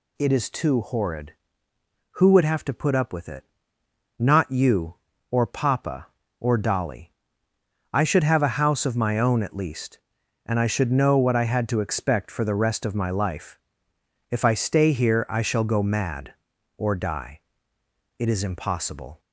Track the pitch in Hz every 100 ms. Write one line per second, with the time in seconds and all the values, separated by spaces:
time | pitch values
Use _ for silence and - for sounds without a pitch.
0 | _ _ 143 131 - - 156 127 - 117
1 | 98 80 76 _ _ _ _ _ _ _
2 | _ - 190 190 151 160 - - 147 131
3 | 127 87 - 67 _ _ _ _ _ _
4 | _ _ 120 156 - 131 131 98 82 -
5 | _ _ _ 127 117 - 147 127 - 65
6 | - _ _ _ 123 117 107 95 82 60
7 | - _ _ _ _ _ _ _ _ 131
8 | 156 190 151 160 143 113 147 143 135 117
9 | 107 107 123 120 101 98 90 76 - -
10 | _ _ _ _ - 117 117 - 123 131
11 | 139 139 123 120 117 127 120 113 104 -
12 | - 110 - - 107 104 110 107 110 101
13 | 92 95 101 76 - - _ _ _ _
14 | _ _ _ 123 120 110 - 156 156 123
15 | 120 113 - 110 110 117 110 107 101 104
16 | 90 71 69 _ _ _ _ - 107 95
17 | 87 76 62 71 _ _ _ _ _ _
18 | _ _ 113 104 95 87 104 87 - 71
19 | 65 80 _